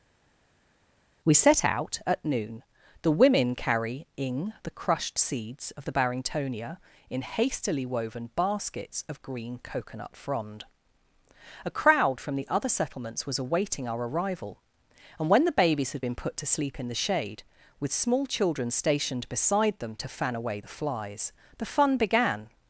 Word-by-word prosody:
We 155 - +7
set 290 - +8
out - - 0
at - - 0
noon, 115 -4 -3 0.4
the 160 - +3
women 150 - +6
carry 115 +5 -1
ing 135 +10 -4
the - - -7
crushed 170 -4 -1
seeds 125 -1 -1
of 145 - -15
the - - -5
barringtonia 130 +1 -2 0.3
in 130 - -4
hastily 190 - -1
woven 115 -1 -5
baskets 200 +3 -2
of 150 -2 -11
green 125 -2 -8
coconut - - -9
frond. 105 -1 -6 1.0
A - - -3
crowd 300 - +5
from 145 - -5
the 135 0 -4
other 205 +7 0
settlements 130 - -2
was 135 -1 -1
awaiting 140 0 -1
our 115 +1 -3
arrival; 165 - -4 0.6
and 155 0 -2
when 225 - +7
the 345 - +2
babies 155 - +3
had 145 - -6
been 125 -1 -4
put - - -7
to 150 - -4
sleep 140 -2 0
in 125 -2 -5
the 120 - -6
shade, - - -1 0.4
with 145 0 -3
small 250 +3 +2
children 165 - 0
stationed 140 -4 0
beside 205 - +2
them 110 -1 -8
to 135 - -6
fan 125 -2 -3
away 115 -3 -4
the 105 - -14
flies, 110 -8 -5 0.2
the 225 - -6
fun 285 0 +4
began. 225 - +2
135 Hz, 155 wpm, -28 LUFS, 120-180 Hz, 1.0 s, set